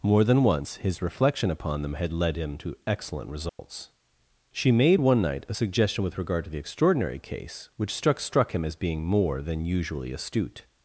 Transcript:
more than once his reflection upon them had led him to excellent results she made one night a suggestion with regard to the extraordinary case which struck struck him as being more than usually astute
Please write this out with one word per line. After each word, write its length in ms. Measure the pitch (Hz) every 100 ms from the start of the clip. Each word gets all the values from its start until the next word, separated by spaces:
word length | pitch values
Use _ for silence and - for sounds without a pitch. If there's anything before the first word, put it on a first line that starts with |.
more 200 | 101 104
than 200 | 107 127
once 340 | 123 76 71 -
his 240 | 98 87
reflection 500 | 87 - 135 - 98
upon 320 | 80 80 73
them 100 | 73
had 180 | 73 82
led 240 | 82 85
him 220 | 80 76 71
to 180 | 85 - -
excellent 420 | 104 - 78 52
results 640 | 76 82 - - - - _ _ _ _ _ _
she 200 | - 131
made 300 | 117 147 185
one 220 | 131 123
night 240 | 85 69 -
a 60 |
suggestion 520 | 98 107 104 107 -
with 140 | 95 92
regard 260 | 87 85
to 60 | 78
the 80 | 78
extraordinary 600 | - - 170 160 80 67
case 520 | - - - - - -
which 160 | 104
struck 260 | - 151 139
struck 340 | - 151 117
him 120 | 90 80
as 100 | -
being 280 | 87 80
more 380 | 82 104 87 69
than 240 | 76 80 82
usually 460 | 90 85 73 64
astute 540 | 65 - 113 87 - _ _